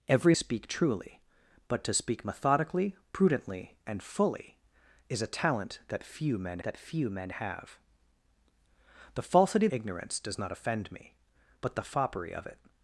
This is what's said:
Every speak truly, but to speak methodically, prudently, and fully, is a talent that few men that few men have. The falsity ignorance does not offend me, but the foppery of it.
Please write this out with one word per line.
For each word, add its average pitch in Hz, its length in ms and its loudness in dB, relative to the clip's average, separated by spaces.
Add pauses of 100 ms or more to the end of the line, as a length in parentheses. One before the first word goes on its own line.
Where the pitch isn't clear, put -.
Every 165 280 8
speak - 340 0
truly, - 540 -2 (480)
but 113 160 0
to 110 80 -2
speak - 320 -2
methodically, 156 720 0 (180)
prudently, 120 640 2 (100)
and 104 160 -6
fully, - 560 -2 (500)
is 110 120 -4
a 110 60 -2
talent 123 520 -2 (100)
that - 140 -4
few 147 340 -2
men 90 260 -6
that - 140 -4
few 151 320 -4
men 95 200 -6
have. 95 500 -8 (1400)
The 123 80 -4
falsity 190 480 6
ignorance 107 500 -6
does 101 180 -6
not 95 140 -2
offend 110 400 -4
me, - 240 -18 (440)
but - 160 -4
the - 60 -2
foppery 90 520 -4
of 85 120 -8
it. - 120 -14 (260)